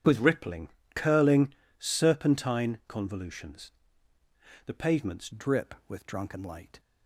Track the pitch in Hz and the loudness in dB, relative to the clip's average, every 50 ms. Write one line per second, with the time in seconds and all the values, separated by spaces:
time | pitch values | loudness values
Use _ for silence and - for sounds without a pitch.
0 | _ 156 139 107 117 156 165 - - - 87 82 82 - _ _ _ _ _ - | _ 4 4 6 4 2 2 2 -8 -10 -10 -10 -12 -14 _ _ _ _ _ -4
1 | - 156 151 156 147 143 143 139 143 143 _ _ _ _ _ _ - - - - | 0 2 4 6 6 6 6 6 4 2 _ _ _ _ _ _ -8 -6 -2 2
2 | 160 160 156 156 - 147 143 - - 127 120 120 120 117 117 110 _ - - 107 | 4 4 4 4 2 2 2 2 0 -2 -2 0 -2 -2 -4 -6 _ -10 -6 -6
3 | 101 90 101 92 92 85 - - - 80 78 - - - _ _ _ _ _ _ | -6 -4 -6 -8 -8 -10 -12 -12 -14 -16 -16 -18 -20 -20 _ _ _ _ _ _
4 | _ _ _ _ _ _ _ _ _ - - - _ - - _ - 160 165 151 | _ _ _ _ _ _ _ _ _ -20 -20 -16 _ -14 -12 _ 0 0 0 0
5 | - 95 85 90 - - 117 110 - 135 135 120 - _ - _ _ _ 101 - | 0 -6 -8 -8 -12 -14 -14 -8 -2 0 0 0 -2 _ -16 _ _ _ -14 -14
6 | - - - 95 98 98 - 95 95 90 80 85 85 _ - - _ _ _ _ | -12 -10 -8 -8 -8 -8 -10 -10 -10 -10 -12 -14 -16 _ -20 -20 _ _ _ _
7 | _ | _